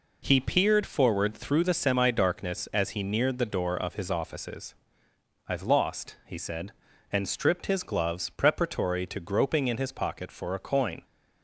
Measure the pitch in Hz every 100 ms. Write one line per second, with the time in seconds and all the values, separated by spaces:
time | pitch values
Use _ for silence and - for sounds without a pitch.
0 | _ _ - 139 - 180 202 214 202 -
1 | 127 98 104 - - 147 170 175 - 127
2 | 123 110 92 - 92 87 - 107 98 107
3 | 98 107 131 127 113 95 87 90 87 -
4 | 92 85 82 78 - - - _ _ _
5 | _ _ _ _ - 85 95 139 80 -
6 | - - - 85 - 82 87 - _ _
7 | _ 101 98 - 143 175 - 190 - 98
8 | 82 87 - - 139 - 165 - 92 90
9 | 92 98 85 98 135 151 127 113 131 -
10 | 87 - 90 - 90 95 - 139 110 82
11 | _ _ _ _